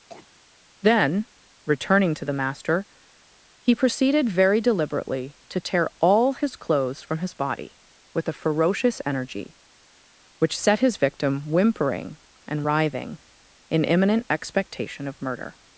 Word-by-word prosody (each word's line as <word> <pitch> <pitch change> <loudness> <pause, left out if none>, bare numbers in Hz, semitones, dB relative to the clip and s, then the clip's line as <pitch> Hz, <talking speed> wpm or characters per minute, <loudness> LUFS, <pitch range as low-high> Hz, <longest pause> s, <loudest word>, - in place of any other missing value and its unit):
Then, 210 -2 +4 0.4
returning 165 +4 +3
to - - -9
the 145 - -3
master, 140 +7 -2 0.7
he 245 - +4
proceeded 265 +2 +2
very 190 +3 +4
deliberately 150 - -1
to 185 - -3
tear 170 -1 0
all 215 +10 +5
his 285 +1 -4
clothes 135 -3 -1
from 160 - -4
his 185 +2 -6
body 140 0 -5 0.4
with 165 - -3
a 160 - -2
ferocious 165 +10 +1
energy 130 -7 -5 0.8
which 160 -1 +1
set 210 0 +3
his 260 -5 +3
victim 140 0 0
whimpering 160 -3 0 0.3
and 150 0 -4
writhing 150 -3 -1 0.5
in 160 -1 +2
imminent 195 +9 +3
expectation 155 -3 -3
of 135 - -10
murder. 130 -2 -7
165 Hz, 125 wpm, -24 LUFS, 145-210 Hz, 0.8 s, all